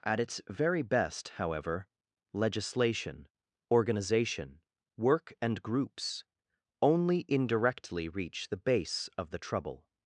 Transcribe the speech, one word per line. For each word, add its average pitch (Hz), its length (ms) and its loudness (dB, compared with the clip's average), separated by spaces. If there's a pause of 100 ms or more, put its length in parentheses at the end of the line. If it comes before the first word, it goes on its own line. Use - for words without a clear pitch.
At 107 160 0
its 120 300 -4
very 160 320 0
best, 107 480 0
however, 85 580 -2 (460)
legislation, 107 920 -2 (440)
organization, 104 920 2 (360)
work 135 440 2
and 117 200 0
groups, - 640 -4 (580)
only 175 460 4
indirectly 117 840 0
reach 87 400 -6
the 101 80 -2
base 107 600 0
of 85 120 -6
the 87 80 -8
trouble. 76 520 -6 (160)